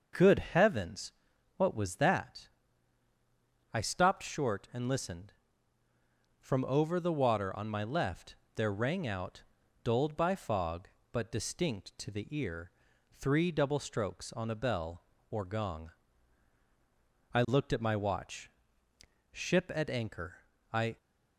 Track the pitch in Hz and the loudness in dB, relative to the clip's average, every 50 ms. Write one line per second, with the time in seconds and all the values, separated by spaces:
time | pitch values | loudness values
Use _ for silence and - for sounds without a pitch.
0 | _ _ - - 170 196 180 - - - - 165 202 220 160 110 87 87 95 - | _ _ 4 6 8 8 8 6 2 0 4 6 6 6 4 0 -4 -4 -8 -10
1 | - - _ _ _ _ _ _ _ _ _ - 190 185 - 110 104 90 - - | -12 -14 _ _ _ _ _ _ _ _ _ 0 0 0 2 -2 -4 -4 0 4
2 | 143 170 185 113 - - _ - - _ _ _ _ _ _ _ _ _ _ _ | 4 4 4 2 -2 -8 _ -20 -20 _ _ _ _ _ _ _ _ _ _ _
3 | _ _ _ _ _ _ _ _ _ _ _ _ _ _ - 113 101 - - - | _ _ _ _ _ _ _ _ _ _ _ _ _ _ -4 -4 -2 -2 2 4
4 | 180 185 190 - - - - - 143 120 101 98 - - - 123 123 123 131 123 | 4 4 4 2 -8 -10 -4 -2 0 0 0 -2 -6 -10 -8 -4 -2 0 -2 -2
5 | - - 90 85 98 104 _ _ _ _ _ _ _ _ _ _ _ _ _ _ | -2 -6 -10 -12 -12 -18 _ _ _ _ _ _ _ _ _ _ _ _ _ _
6 | _ _ _ _ _ _ _ _ _ - 143 131 131 - 131 147 156 156 175 180 | _ _ _ _ _ _ _ _ _ -2 0 0 0 2 2 2 2 2 -2 -2
7 | 165 175 165 143 135 120 110 101 98 95 - - 107 110 104 104 107 110 139 175 | 0 0 2 4 4 4 4 2 0 -4 -4 -6 -6 -4 -4 -4 -4 -2 -2 -2
8 | 143 95 82 - - - - _ _ _ _ - 110 107 101 98 117 131 170 196 | -2 -2 -4 -8 -14 -20 -20 _ _ _ _ -2 -2 -2 0 0 -2 -2 -2 -2
9 | 170 117 98 92 90 - _ - - _ _ _ _ _ _ _ _ 123 117 123 | -4 -4 -4 -4 -6 -8 _ -18 -20 _ _ _ _ _ _ _ _ 0 2 2
10 | 143 156 151 - 165 175 196 - - - 110 95 87 82 85 87 95 - _ _ | 2 0 0 0 0 0 0 -2 -2 -2 0 0 0 0 -2 -6 -10 -16 _ _
11 | _ _ - 123 107 - - 110 - - - - 180 - 113 90 - - _ - | _ _ -4 -4 -2 -2 -4 -4 -4 -4 -4 -2 -2 -2 -2 -6 -10 -16 _ -12
12 | - - 98 104 104 - 147 151 131 90 85 82 85 - _ _ _ _ _ _ | -12 -8 -8 -8 -8 -6 -6 -4 -4 -4 -6 -8 -12 -14 _ _ _ _ _ _
13 | _ _ _ - - 135 143 156 175 180 160 151 143 135 147 139 - - - 123 | _ _ _ -4 0 2 2 4 2 2 2 0 0 2 0 -4 -4 -4 -2 -2
14 | 107 90 90 - - - - 120 113 113 113 107 131 127 107 87 80 82 85 - | -2 -2 -4 -8 -14 -10 -8 -6 -4 -4 -4 -2 -2 -2 0 -2 -4 -6 -8 -12
15 | _ _ _ _ _ _ - 107 98 90 107 110 107 95 82 78 80 85 - _ | _ _ _ _ _ _ -6 -6 -6 -4 -4 -4 -4 -4 -6 -8 -12 -14 -18 _
16 | _ _ _ _ _ _ _ _ _ _ _ _ _ _ _ _ _ _ _ _ | _ _ _ _ _ _ _ _ _ _ _ _ _ _ _ _ _ _ _ _
17 | _ _ _ _ _ _ - 120 120 113 117 143 - - 143 113 113 110 107 104 | _ _ _ _ _ _ 2 2 2 4 4 2 2 2 -4 0 0 0 0 2
18 | 101 101 92 - - - - - - - _ _ _ _ _ _ _ _ _ _ | 2 0 0 0 -4 -10 -14 -16 -16 -20 _ _ _ _ _ _ _ _ _ _
19 | - _ _ _ _ _ - - - - 170 180 - - 143 156 151 - 123 123 | -20 _ _ _ _ _ -12 -10 -2 2 2 2 2 0 -4 -4 -2 -2 -2 -4
20 | 113 104 - - 85 87 - - _ _ _ _ _ _ - 113 113 117 110 _ | -4 -4 -6 -8 -10 -10 -10 -18 _ _ _ _ _ _ -2 -2 -2 -2 -4 _
21 | _ _ _ _ _ _ _ | _ _ _ _ _ _ _